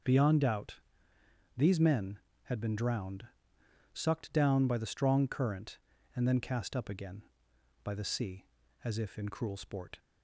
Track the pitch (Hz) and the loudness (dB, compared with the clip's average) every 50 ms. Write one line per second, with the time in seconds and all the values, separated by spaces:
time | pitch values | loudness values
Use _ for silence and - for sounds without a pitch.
0 | _ 131 127 135 143 151 156 147 135 123 110 104 107 - - - _ _ _ _ | _ 4 4 6 6 6 6 4 4 2 0 -2 -6 -12 -18 -20 _ _ _ _
1 | _ _ _ _ _ _ _ _ _ _ _ 120 135 175 190 160 160 160 143 113 | _ _ _ _ _ _ _ _ _ _ _ 2 2 4 4 6 4 4 4 2
2 | 98 95 101 - _ _ _ _ _ - 123 107 110 110 107 104 117 120 120 107 | 0 -4 -8 -10 _ _ _ _ _ -4 -4 -2 -2 -2 -2 0 0 -2 -2 -2
3 | 95 95 98 98 117 - _ _ _ _ _ _ _ _ _ _ _ _ _ - | -4 -6 -8 -10 -12 -16 _ _ _ _ _ _ _ _ _ _ _ _ _ -4
4 | - 160 160 - - - - 151 147 143 135 135 135 123 123 117 110 - - - | -2 -2 -2 -2 -6 -2 2 2 4 4 4 4 4 2 2 -2 -2 -6 -4 0
5 | 139 135 135 139 139 131 - - 135 113 98 92 113 - - _ _ _ _ _ | 2 4 4 4 2 0 0 -2 -2 -2 -2 -6 -10 -14 -16 _ _ _ _ _
6 | _ _ _ 127 123 123 127 127 - - 131 120 107 - - 131 - - 107 95 | _ _ _ 0 2 2 2 2 0 -2 -4 -4 -4 -4 -4 -6 -4 -4 -8 -8
7 | 98 92 95 104 - _ _ _ _ _ _ _ _ _ _ _ _ 107 104 101 | -8 -10 -10 -12 -14 _ _ _ _ _ _ _ _ _ _ _ _ -8 -6 -6
8 | 101 - - - 123 95 92 95 _ _ _ _ _ _ _ _ - 123 104 113 | -6 -6 -4 -4 -4 -6 -6 -12 _ _ _ _ _ _ _ _ -8 -6 -4 -4
9 | 110 101 - - 101 104 - - 123 107 98 95 - _ - 95 87 - - - | -4 -4 -6 -6 -6 -6 -4 -4 -4 -4 -4 -8 -10 _ -10 -10 -10 -12 -16 -20
10 | _ _ _ _ | _ _ _ _